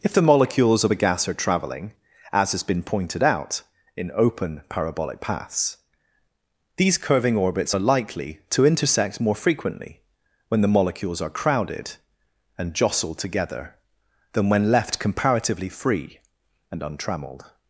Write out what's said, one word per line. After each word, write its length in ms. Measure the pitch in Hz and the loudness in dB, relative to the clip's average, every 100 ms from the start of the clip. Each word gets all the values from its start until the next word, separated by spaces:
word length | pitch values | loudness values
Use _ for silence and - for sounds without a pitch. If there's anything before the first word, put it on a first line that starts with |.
If 100 | - | 2
the 80 | 196 | 4
molecules 600 | 160 143 127 - 120 113 | 6 6 6 4 4 4
of 100 | 104 | 4
a 40 | |
gas 320 | 101 98 90 - | 2 2 0 -2
are 60 | |
traveling, 600 | 85 - 87 69 65 104 _ _ _ - | -2 -2 -2 -2 -8 -10 _ _ _ -4
as 220 | 98 98 | 0 0
has 100 | 92 | -2
been 200 | - 87 | -2 -2
pointed 380 | - 104 87 85 | -2 -4 -2 0
out, 420 | 147 92 - - _ _ _ - | 2 0 -6 -12 _ _ _ -10
in 160 | 90 | -6
open 460 | 78 117 - 90 78 - | 2 2 2 -6 -6 -8
parabolic 500 | 92 80 80 76 - | -4 -4 -4 -6 -6
paths, 580 | - 85 - - - - _ _ _ _ _ _ _ _ _ - | -6 -6 -6 -6 -6 -8 _ _ _ _ _ _ _ _ _ 0
these 200 | 190 - | 0 0
curving 400 | - 135 120 110 | 2 2 4 2
orbits 380 | 92 90 85 | 2 0 -2
are 80 | 98 | 0
likely 600 | 104 135 107 85 71 78 _ | 2 2 0 -8 -10 -12 _
to 160 | - 139 | 4 4
intersect 560 | 160 - - 101 - | 4 2 0 -2 0
more 140 | 113 104 | -2 0
frequently 680 | 175 151 92 - - - _ _ _ _ _ | 0 0 -4 -8 -16 -18 _ _ _ _ _
when 100 | 110 | 0
the 80 | 101 | 4
molecules 540 | 104 92 - 95 87 | 4 2 -2 -6 -6
are 80 | 80 | -6
crowded 640 | - 151 131 90 78 - - _ _ _ _ _ - | -2 0 0 -2 -8 -10 -18 _ _ _ _ _ -8
and 160 | 87 | -6
jostled 440 | 78 110 - 85 82 | 0 0 0 -4 -6
together 580 | 98 95 85 62 - _ _ _ _ _ _ | -4 -4 -4 -8 -12 _ _ _ _ _ _
than 160 | 113 101 | 0 2
when 200 | 104 104 | 4 4
left 300 | 120 107 - | 2 2 -4
comparatively 680 | 107 92 135 120 - 98 92 | -2 0 2 2 0 -4 -6
free 500 | - 135 98 65 - _ _ _ _ _ | -4 -2 -2 -4 -18 _ _ _ _ _
and 120 | 87 | -10
untrammeled. 640 | 76 76 - 85 67 65 - _ | -8 -8 -6 -6 -8 -14 -20 _